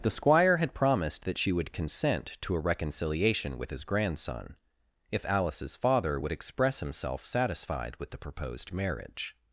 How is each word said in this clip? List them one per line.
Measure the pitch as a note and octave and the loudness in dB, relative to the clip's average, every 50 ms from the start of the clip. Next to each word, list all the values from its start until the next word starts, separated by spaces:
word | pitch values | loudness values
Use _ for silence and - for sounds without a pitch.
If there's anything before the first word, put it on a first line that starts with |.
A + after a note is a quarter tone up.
The | - A2+ | 2 2
squire | - - - C#3+ D3+ E3 F3+ F#3 F3+ | 0 4 4 6 6 6 6 6 4
had | E3 E3 C#3+ - | 4 2 -2 0
promised | - C3+ C3+ C3+ G2+ D#2+ D2+ - - - | 2 4 4 4 4 2 0 0 -2 -2
that | F#2 F2 | -2 0
she | - - G2+ | 0 0 2
would | F2+ F2 D#2+ - - | 2 0 0 -2 -4
consent | - E2 D#2 - - - D3 A#2+ C#2+ - - - _ | -2 0 2 2 4 4 2 0 0 -4 -8 -12 _
to | - - F2+ | -4 -2 -2
a | E2 | 0
reconciliation | D2+ F2 E2+ - E2 D2+ D2+ - E2+ D#2 D#2 D#2+ F#2+ A2+ G#2+ - - C#2+ C2 A#1+ | 2 0 0 0 0 0 0 0 0 0 0 2 2 2 2 2 -2 -4 -6 -6
with | B1+ - | -8 -8
his | - C2 - | -6 -8 -6
grandson, | - F#2+ G#2 G#2+ F#2 D#2 D#2 - - B1+ A1+ G1+ - - _ _ _ _ _ _ _ _ _ _ _ | -2 -2 0 0 0 0 0 -2 -2 -2 -6 -10 -14 -16 _ _ _ _ _ _ _ _ _ _ _
if | - G#2+ - | -6 -6 -2
Alice's | - G2 G2 F#2 D#2+ - - - C#2 - | 0 0 2 2 2 0 0 -2 -2 -2
father | - - B2+ C3 B2 E2+ D#2 D2 | 0 2 4 4 4 2 0 -2
would | C#2 C#2+ D2+ | -2 -2 -4
express | D#2+ - - - - - B2+ C3+ C3+ - | -2 -2 -2 -4 0 0 0 2 2 0
himself | - C#2+ C2+ - - B1+ C2 C2+ - | -2 -2 -2 -2 -2 -2 -4 -2 -2
satisfied | - - B2 B2+ A2+ E2 - - - D#2 B1+ A#1 A#1 - | -2 0 0 0 0 -2 -4 -2 -2 -4 -4 -4 -6 -8
with | - - - | -10 -10 -10
the | - | -10
proposed | - - D2 - - D#2 B1+ A#1+ B1+ - - | -10 -10 -10 -8 -6 -6 -6 -6 -6 -8 -6
marriage. | - F2+ G2 F#2+ D2 A1+ - - - - - - - _ _ _ | -4 -4 -2 -2 -4 -4 -8 -12 -10 -10 -10 -10 -12 _ _ _